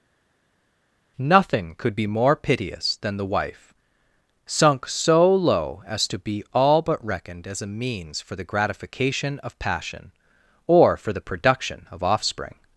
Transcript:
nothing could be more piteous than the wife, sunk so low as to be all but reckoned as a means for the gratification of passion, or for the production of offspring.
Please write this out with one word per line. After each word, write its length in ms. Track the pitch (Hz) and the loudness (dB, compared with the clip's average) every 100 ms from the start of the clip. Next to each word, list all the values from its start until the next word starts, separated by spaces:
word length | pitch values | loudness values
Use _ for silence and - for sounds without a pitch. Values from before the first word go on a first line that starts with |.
| _ _ _ _ _ _ _ _ _ _ _ - | _ _ _ _ _ _ _ _ _ _ _ -6
nothing 580 | 135 190 - 123 82 82 | 4 4 4 -4 -4 -4
could 180 | 120 | -4
be 120 | 104 | -2
more 300 | 104 107 127 | -2 2 2
piteous 600 | 151 - 131 90 80 - - | 2 0 0 -2 -6 -6 -4
than 160 | 107 101 | -6 -4
the 80 | |
wife, 500 | 98 98 76 - _ _ _ _ _ _ _ _ - | -2 -2 -2 -10 _ _ _ _ _ _ _ _ -10
sunk 400 | - 156 131 - | 2 2 2 -6
so 460 | - - 165 180 | -2 2 6 6
low 500 | 190 160 95 71 90 92 | 4 2 0 -2 -10 -10
as 200 | 95 - | -6 -4
to 100 | 107 | -4
be 260 | - 104 - | -4 -6 -2
all 280 | 127 139 156 | 2 4 4
but 220 | 165 156 | 2 -4
reckoned 420 | 107 92 - 87 95 | -4 -8 -8 -14 -12
as 140 | 101 | -10
a 60 | 104 | -8
means 520 | 107 127 107 82 73 | -6 -6 -6 -8 -12
for 140 | - | -10
the 100 | 95 | -12
gratification 920 | 92 104 107 98 - - 131 135 143 143 | -4 -2 -2 -4 -14 -4 -2 -2 -6 -8
of 180 | 117 _ | -12 _
passion, 520 | - 85 - - - _ _ _ _ _ | -4 -4 -6 -14 -20 _ _ _ _ _
or 320 | - 170 120 85 | 4 6 6 4
for 160 | - | -4
the 80 | 95 | -6
production 640 | - 87 127 131 - - - | -8 0 2 2 -4 -10 -16
of 100 | 85 | -4
offspring. 540 | 90 107 - - 69 - _ | 0 0 -2 -8 -12 -14 _